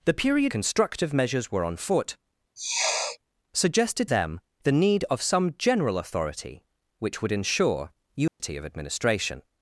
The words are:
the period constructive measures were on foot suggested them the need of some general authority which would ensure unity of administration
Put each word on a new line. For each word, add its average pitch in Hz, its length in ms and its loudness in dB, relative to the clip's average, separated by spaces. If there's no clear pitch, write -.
the 165 100 4
period 277 360 2
constructive 156 640 0
measures 127 380 0
were 92 120 0
on 85 120 -2
foot - 400 -2
suggested 220 560 0
them 87 360 0
the 139 80 4
need 190 360 4
of - 140 -2
some 185 340 0
general 175 400 2
authority 80 640 -4
which - 240 -4
would 107 80 -2
ensure 98 640 0
unity 139 400 -2
of 73 80 -8
administration 78 800 -2